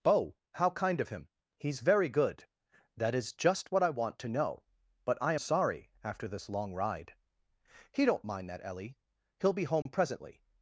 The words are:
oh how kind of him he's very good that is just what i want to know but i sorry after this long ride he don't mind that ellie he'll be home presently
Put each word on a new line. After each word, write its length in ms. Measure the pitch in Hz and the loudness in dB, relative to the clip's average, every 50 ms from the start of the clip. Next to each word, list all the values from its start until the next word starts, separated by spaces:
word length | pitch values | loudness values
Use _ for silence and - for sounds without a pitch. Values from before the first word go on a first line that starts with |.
| _ | _
oh 320 | 160 208 180 101 76 - _ _ _ - | 4 4 4 2 -2 -8 _ _ _ -4
how 160 | - 175 180 | 0 0 0
kind 280 | 175 - 196 190 180 147 | 0 0 0 0 0 0
of 100 | 117 - | -2 -4
him 200 | 107 85 71 _ _ _ _ _ _ | -4 -10 -10 _ _ _ _ _ _
he's 220 | _ - 147 143 - | _ -6 -4 -4 2
very 300 | 117 156 208 208 185 139 | 4 4 6 6 4 2
good 380 | 107 147 143 104 - - - _ _ _ _ _ _ _ _ _ _ | 2 2 2 2 0 -6 -18 _ _ _ _ _ _ _ _ _ _
that 160 | - 113 113 117 | -2 0 2 2
is 200 | 127 117 - - | 0 -2 -4 -8
just 380 | - - 170 190 - - - | 2 2 2 2 2 -4 -2
what 120 | 185 190 180 | 2 2 2
i 80 | 170 | 2
want 260 | 147 117 117 110 - | 0 -2 -4 -4 -4
to 180 | - - 117 113 | -8 -8 -4 -2
know 280 | 135 151 92 65 - _ _ _ _ _ _ _ _ _ | -2 -2 -2 -4 -8 _ _ _ _ _ _ _ _ _
but 100 | - 123 - | -2 0 2
i 140 | 127 151 165 | 2 0 0
sorry 560 | 143 - - 151 180 180 120 87 71 - _ _ _ | 0 0 2 2 2 2 2 0 -4 -10 _ _ _
after 240 | - 110 101 - 117 | -8 -8 -6 -6 -8
this 220 | 101 101 95 - - | -8 -6 -8 -8 -4
long 240 | 101 101 104 98 | -4 -4 -4 -4
ride 420 | 90 92 98 110 95 80 71 - - _ _ _ _ _ _ _ _ _ _ _ - - - _ | -4 -2 -2 -2 -2 -6 -10 -16 -20 _ _ _ _ _ _ _ _ _ _ _ -20 -20 -20 _
he 140 | _ - 285 | _ 2 2
don't 180 | 247 180 - - | 2 2 0 -2
mind 240 | 104 101 95 92 87 | -6 -6 -6 -6 -8
that 160 | 90 - - | -10 -10 -10
ellie 320 | 98 92 92 98 120 139 _ _ _ _ _ _ _ _ _ | -10 -8 -8 -10 -12 -14 _ _ _ _ _ _ _ _ _
he'll 140 | - 196 | 0 2
be 120 | 190 202 175 | 2 2 -2
home 260 | 135 160 160 - - | 0 0 -2 -2 -2
presently 520 | - 196 180 151 120 - 76 69 - _ _ _ _ _ | 0 0 0 0 -2 -10 -10 -16 -18 _ _ _ _ _